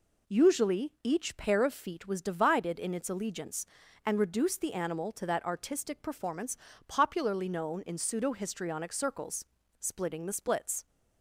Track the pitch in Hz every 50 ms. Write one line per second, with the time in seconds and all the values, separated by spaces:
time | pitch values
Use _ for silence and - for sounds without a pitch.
0 | _ _ _ _ _ _ 196 214 311 381 359 - 226 196 185 185 269 302 _ _
1 | - 226 294 359 - - - - - 214 202 202 233 285 - - - 196 170 165
2 | - 190 196 180 - 208 180 170 220 285 320 254 - 170 170 - - 180 180 175
3 | - - 185 185 214 226 175 - 151 - - - - _ - - - - - -
4 | _ 220 214 208 208 175 170 220 285 370 - - - 302 - 185 170 170 170 160
5 | 165 214 - - 190 170 170 165 - 175 175 - - - 285 285 - - 285 _
6 | - 320 285 - - 180 160 165 226 254 - - - - - - - - - 262
7 | 285 285 - 359 294 220 196 190 185 185 180 165 160 156 165 190 - - 170 160
8 | - - 233 220 208 285 247 196 220 - - - 190 170 160 156 165 175 - -
9 | 277 277 - - - - - - - _ _ _ _ _ _ _ - - - -
10 | 185 165 151 160 165 185 202 - _ - 214 - - - - - - _ _ _
11 | _ _ _ _